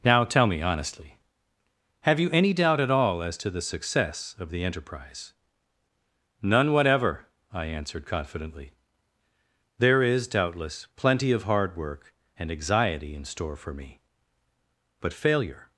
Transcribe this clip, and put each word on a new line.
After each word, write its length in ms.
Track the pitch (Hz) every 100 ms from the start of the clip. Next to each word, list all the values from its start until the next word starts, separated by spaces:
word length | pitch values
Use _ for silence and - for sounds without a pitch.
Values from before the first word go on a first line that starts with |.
Now, 200 | 120 120
tell 240 | 117 139 117
me, 140 | 80
honestly, 580 | 85 80 73 - 73 _ _ _ _ _ _ _ _ _
have 180 | - 156
you 100 | 175
any 220 | 160 196
doubt 260 | 180 170 151
at 120 | 131
all 300 | 135 117 87
as 160 | 85 -
to 120 | 104
the 100 | 87
success 760 | - 80 - 143 87 - - -
of 120 | 85
the 120 | 87
enterprise?" 720 | 90 85 76 71 67 - - _ _ _ _ _ _ _ _ _ _ _
"None 300 | 101 117 147
whatever," 560 | 147 139 135 113 78 - _ _
I 140 | 95
answered 420 | 80 78 76 82 78
confidently. 640 | 87 71 80 78 73 69 _ _ _ _ _ _ _ _ _ _ _
"There 220 | 123 131
is, 280 | 120 127 117
doubtless, 580 | 107 87 87 80 - -
plenty 380 | - 131 131 135
of 100 | 117
hard 320 | 101 104 95 87
work 380 | 76 71 - _ _ _
and 120 | 82
anxiety 640 | 80 73 107 113 78 76
in 120 | 73
store 320 | 73 - 80 71
for 160 | -
me, 280 | 69 69 - _ _ _ _ _ _ _ _ _ _
but 120 | 87
failure. 540 | - 151 151 95 64 -